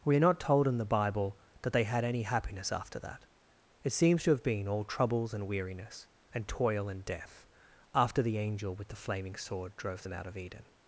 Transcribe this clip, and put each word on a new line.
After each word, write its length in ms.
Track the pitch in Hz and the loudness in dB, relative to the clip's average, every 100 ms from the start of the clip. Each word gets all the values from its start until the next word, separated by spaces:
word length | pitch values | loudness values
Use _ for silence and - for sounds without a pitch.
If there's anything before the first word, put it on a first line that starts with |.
'We 140 | 147 143 | 4 6
are 20 | |
not 180 | 170 175 | 6 4
told 280 | - 143 135 | 4 4 4
in 100 | 120 | 2
the 80 | |
Bible 540 | 107 110 104 104 98 - - - | 2 2 2 0 -2 -4 -20 -8
that 120 | 123 | 0
they 100 | 120 | 2
had 200 | 107 117 | 2 0
any 200 | 120 120 | 0 -2
happiness 480 | 107 120 110 95 95 | 0 0 -2 -8 -4
after 260 | 92 - - | -6 -6 -10
that. 260 | - - - _ _ _ _ _ | -10 -14 -18 _ _ _ _ _
It 100 | 135 | -4
seems 300 | - 165 175 | 4 4 6
to 80 | - | 4
have 120 | 139 | 2
been 240 | 127 107 98 | 2 -2 -2
all 160 | 104 | -2
troubles 500 | 104 - 123 117 113 | -2 0 2 2 0
and 140 | 107 98 | -4 -2
weariness, 600 | 98 92 92 104 - - _ _ | -2 -4 -8 -12 -16 -20 _ _
and 140 | 120 - | -8 -6
toil 420 | - 120 104 101 | 0 2 2 -2
and 160 | 95 | -6
death, 400 | 98 87 - - - _ - - _ | -6 -8 -8 -18 -20 _ -20 -20 _
after 280 | - 120 - | 2 2 2
the 160 | 117 107 | 0 0
angel 360 | 107 104 101 | -2 -2 -6
with 120 | 95 104 | -6 -10
the 80 | |
flaming 400 | 113 - 98 95 | -10 -6 -4 -6
sword 400 | 95 - 95 90 | -10 -8 -6 -8
drove 300 | - 104 92 | -8 -8 -6
them 100 | 98 | -8
out 140 | 90 92 | -8 -8
of 100 | 95 | -10
Eden.' 300 | 90 - - _ | -12 -14 -18 _